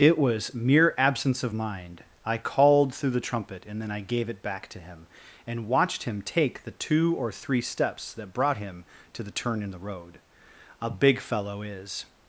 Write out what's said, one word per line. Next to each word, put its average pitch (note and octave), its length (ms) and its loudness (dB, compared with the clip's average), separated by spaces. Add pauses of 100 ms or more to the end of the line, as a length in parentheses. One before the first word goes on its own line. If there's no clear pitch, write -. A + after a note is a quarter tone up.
"It D#3 160 8
was A#2 380 0
mere C#3 420 4
absence C3+ 460 2
of A#2 100 -4
mind," F#2+ 540 -6 (180)
I A2+ 140 -2
called C#3+ 580 4
through C#3 140 -2
the B2 100 0
trumpet; G#2+ 460 -6
and G#2+ 160 -8
then G#2+ 100 -6
I G#2 80 -4
gave A#2 300 -2
it G2+ 120 -10
back G2 280 -8
to F#2+ 100 -14
him, E2+ 280 -16 (380)
and A#2 220 -6
watched D3+ 360 0
him G#2 180 -4
take - 420 -2
the A2+ 80 -10
two E3 460 2
or A2+ 160 -4
three B2+ 260 -2
steps - 540 -4
that G2+ 180 -12
brought C3 240 0
him F#2+ 300 -10 (260)
to - 100 -10
the G2+ 100 -8
turn A2+ 300 -4
in G2+ 100 -6
the F#2 140 -12
road. F2 340 -10 (600)
"A A#2 100 -4
big B2 300 4
fellow, G2+ 420 -6
is G2+ 440 -10 (240)